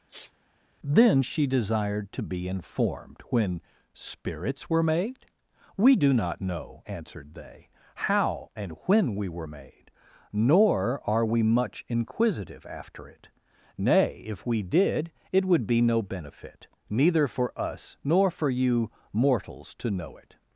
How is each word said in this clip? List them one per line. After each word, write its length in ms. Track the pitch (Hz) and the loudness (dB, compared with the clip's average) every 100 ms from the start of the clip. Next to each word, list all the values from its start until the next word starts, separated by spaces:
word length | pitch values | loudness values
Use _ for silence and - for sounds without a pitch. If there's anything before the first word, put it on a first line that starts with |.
| _ - - _ _ _ _ _ | _ -20 -20 _ _ _ _ _
Then 400 | 139 156 240 139 | 2 6 8 6
she 240 | 131 - 139 | 2 0 0
desired 640 | 131 104 110 104 104 101 | 2 0 0 0 -2 -4
to 100 | - | -8
be 240 | 90 90 90 | -4 -4 -4
informed 720 | 92 - - 110 69 - - - | -4 -6 -2 -2 -2 -12 -20 -2
when 320 | 120 101 87 _ _ _ | 0 0 -2 _ _ _
Spirits 760 | - - - - 80 92 139 - | -16 -14 -8 -8 -4 -6 -6 -2
were 120 | 165 | 0
made? 440 | 165 160 214 262 _ _ _ _ - - | 0 0 -2 -8 _ _ _ _ -14 2
We 200 | 240 233 | 4 6
do 180 | 143 | 4
not 280 | 127 87 76 | 4 0 -4
know, 440 | 92 87 67 76 - | -4 -4 -8 -14 -10
answered 480 | 92 78 80 76 | -10 -8 -14 -14
they, 340 | 78 67 64 - _ _ | -14 -16 -18 -20 _ _
how 560 | - - 208 143 82 - | -10 -2 0 0 -4 -10
and 180 | - 98 80 | -10 -10 -8
when 320 | - 214 151 101 | 0 2 2 -2
we 120 | 98 | -4
were 180 | 82 | -6
made, 460 | 78 73 65 _ _ _ _ - _ | -10 -12 -16 _ _ _ _ -20 _
nor 680 | 104 117 175 214 107 101 135 - | 0 4 6 4 2 0 -2 -2
are 180 | 113 | 0
we 180 | 113 117 | 2 2
much 420 | 110 117 123 - - | 4 2 0 -8 -4
inquisitive 800 | 117 117 - 226 131 95 92 - | -4 -4 0 0 0 -8 -12 -12
after 400 | 80 - - 69 | -12 -12 -16 -18
it; 200 | - - _ _ _ _ - | -20 -20 _ _ _ _ -4
nay, 460 | 104 175 120 73 107 | 2 2 2 -4 -10
if 180 | 104 | -6
we 160 | 123 113 | -2 -2
did, 520 | 92 156 185 107 165 _ _ | 0 0 2 0 -6 _ _
it 140 | 185 | -2
would 220 | 185 170 104 | 2 0 2
be 140 | 117 | 2
no 220 | 120 117 | 4 2
benefit, 640 | 101 95 71 - 65 - - _ _ | -2 -8 -10 -14 -18 -16 -20 _ _
neither 380 | 107 160 160 143 | 2 2 4 0
for 300 | - 123 - | 0 -4 -2
us, 380 | 95 73 - - | -6 -6 -16 -8
nor 260 | 139 175 196 | 0 2 2
for 220 | - 143 | 0 -2
you 400 | 127 127 120 110 _ _ | 0 2 2 -2 _ _
Mortals 600 | 107 135 117 - 67 76 | 0 2 2 -2 -14 -16
to 140 | - 117 | -6 -4
know 280 | 95 76 - | -2 -6 -12
it. 200 | _ _ _ | _ _ _